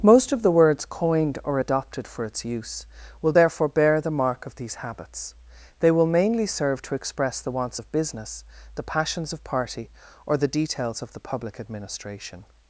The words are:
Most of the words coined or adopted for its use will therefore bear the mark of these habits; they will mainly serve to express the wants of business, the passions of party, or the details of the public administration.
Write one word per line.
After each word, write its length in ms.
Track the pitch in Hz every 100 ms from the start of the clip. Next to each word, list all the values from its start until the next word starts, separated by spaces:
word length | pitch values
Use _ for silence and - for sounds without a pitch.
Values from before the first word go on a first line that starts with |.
Most 280 | 208 247 -
of 100 | 254
the 80 | 214
words 380 | 170 160 147 -
coined 500 | - 165 160 151 135
or 160 | - 135
adopted 500 | 127 135 - - 113
for 160 | -
its 220 | 110 -
use 400 | 120 117 107 - - - - -
will 120 | 160
therefore 360 | 156 165 - 151
bear 320 | 156 151 156
the 120 | 156
mark 340 | 151 131 120 135
of 80 |
these 220 | - 117 -
habits; 580 | 120 113 82 - - - - - - _
they 100 | 165
will 160 | 165 165
mainly 400 | 170 202 233 208
serve 360 | - 143 135
to 120 | -
express 480 | 135 - - 135 -
the 80 | -
wants 300 | 127 123 -
of 120 | 110
business, 500 | 151 156 117 107 - - - -
the 80 | -
passions 480 | - 156 156 - 156
of 140 | 160
party, 440 | - 131 123 - 113 - - -
or 100 | -
the 160 | 147 139
details 500 | 151 156 - 120 113
of 120 | 123
the 80 | -
public 400 | - 123 113 -
administration. 840 | 107 107 101 - 104 101 - 90 - _